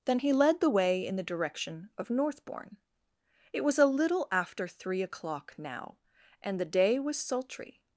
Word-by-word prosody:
Then 255 -2 +2
he 280 +3 +1
led 295 +5 +5
the 325 -5 +5
way 185 -4 +3
in 190 - -4
the 190 - -3
direction 170 +1 -5
of - - -8
Northbourne. 275 -5 -4 0.8
It - - -2
was 290 0 +2
a 285 - +10
little 315 +6 +1
after 180 0 -1
three 185 +2 -5
o'clock 160 -5 -8
now, - - -10 0.4
and 195 -2 -4
the 180 - -1
day 190 +9 +3
was 295 +1 -3
sultry. 260 - -6
215 Hz, 175 wpm, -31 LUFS, 185-285 Hz, 0.8 s, a